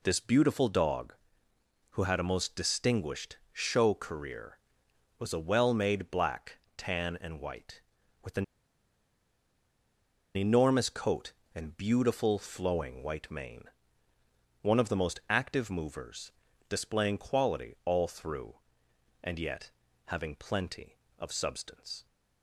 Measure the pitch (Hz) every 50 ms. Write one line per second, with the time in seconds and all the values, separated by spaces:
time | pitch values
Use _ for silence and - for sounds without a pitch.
0 | _ 95 87 - _ - 117 139 156 147 - - 135 113 92 95 82 76 67 62
1 | 60 - - _ _ _ _ _ _ _ _ _ _ _ _ _ _ _ - -
2 | 95 92 92 87 87 90 92 90 - - _ - 87 - - - - 123 123 110
3 | 78 73 65 - - - - _ _ _ _ - - - - 123 117 110 98 -
4 | - - 82 76 73 67 60 57 55 57 - _ _ _ _ _ _ _ _ _
5 | _ _ _ _ 120 - - 82 78 82 101 117 123 123 120 110 101 101 104 98
6 | 92 _ - 90 85 73 62 - _ - - _ _ _ _ - - - 90 87
7 | 87 87 85 - - 85 80 73 - 69 65 57 _ - - - _ _ _ _
8 | _ _ _ _ - - _ 98 98 _ _ _ _ _ _ _ _ _ _ _
9 | _ _ _ _ _ _ _ _ _ _ _ _ _ _ _ _ _ _ _ _
10 | _ _ _ _ _ _ _ 95 101 104 113 120 131 135 131 127 113 - _ -
11 | - 110 107 - - - _ _ _ _ _ 87 80 76 78 - 98 107 117 123
12 | 123 120 110 - - 110 104 98 - - - - 92 90 87 82 73 64 64 64
13 | 64 73 78 78 - - 78 73 65 60 58 - - - _ _ _ _ _ _
14 | _ _ _ _ _ _ _ _ _ _ _ _ - 104 110 123 120 104 104 95
15 | 90 85 - - _ - 107 120 127 - - 139 117 101 95 85 80 76 - -
16 | 62 60 - - - - _ _ _ _ _ _ _ _ 101 - - _ 110 107
17 | 104 101 101 98 - - - 135 135 117 82 65 60 58 - _ _ 85 90 90
18 | 87 82 - - - 80 76 67 58 53 - _ _ _ _ _ _ _ _ _
19 | _ _ _ _ - 87 85 80 82 76 65 - - - _ _ _ _ _ _
20 | _ - 90 82 82 78 73 _ - - 110 98 92 82 - - - - _ _
21 | _ _ _ _ 85 - - - - 73 123 - - - - _ _ - - -
22 | - _ _ _ _ _ _ _